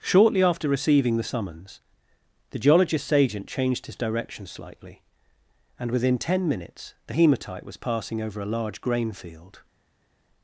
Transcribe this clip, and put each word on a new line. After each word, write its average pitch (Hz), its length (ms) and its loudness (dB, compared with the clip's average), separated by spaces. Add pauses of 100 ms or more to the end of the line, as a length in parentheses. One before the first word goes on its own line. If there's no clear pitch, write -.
Shortly 208 380 4
after 175 260 0
receiving 135 500 2
the 113 60 -2
summons, 95 560 -8 (720)
the 120 100 -8
geologist's 156 540 2
agent 123 340 2
changed 131 380 -2
his 107 100 -12
direction 110 520 -6
slightly; 90 560 -16 (760)
and 120 120 -4
within 123 260 2
ten 185 320 -2
minutes - 460 -6 (100)
the - 80 -10
hematite 113 540 2
was 107 100 -12
passing 113 460 -4
over 107 180 -6
a 101 60 -4
large 110 360 -4
grain 120 300 0
field. 87 500 -16 (840)